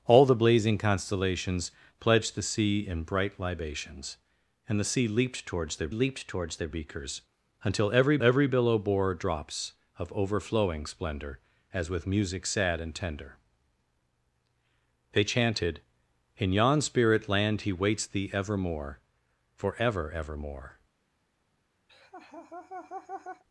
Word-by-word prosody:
All 120 +4 +11
the 130 -1 +6
blazing 115 -2 +5
constellations 95 -3 -1 0.3
pledged 115 -1 +4
the 105 - -4
sea 105 -2 0
in 85 -3 -5
bright 100 +3 -2
libations, 80 -6 -7 0.5
And 105 - 0
the 100 - 0
sea 130 -3 +2
leaped 125 +4 -1
towards 80 -3 -5
their - - -4
leaped 130 +4 -2
towards 85 -2 -6
their 85 - -5
beakers 80 0 -8 0.4
until 105 +2 +1
every 135 +4 +6
every 130 +4 +6
billow 120 -3 +3
bore 95 -2 0
Drops 80 -3 -4 0.2
of - - -8
overflowing 100 -5 -1
splendor, 70 -4 -8 0.3
as 85 -3 -3
with 90 0 -5
music 95 -1 -1
sad 90 -6 +1
and 80 -1 -9
tender. 85 -4 -8 1.8
They 105 - +4
chanted," 110 -7 +1 0.6
In 95 -2 0
yon 125 +9 +5
spirit 110 -3 +3
land 105 +1 +1
he 100 - -2
waits 105 +3 0
thee 100 -3 -5
evermore, 95 -8 -4 0.5
forever 100 -5 -2
evermore." 75 -4 -10
100 Hz, 120 wpm, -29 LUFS, 85-110 Hz, 1.8 s, All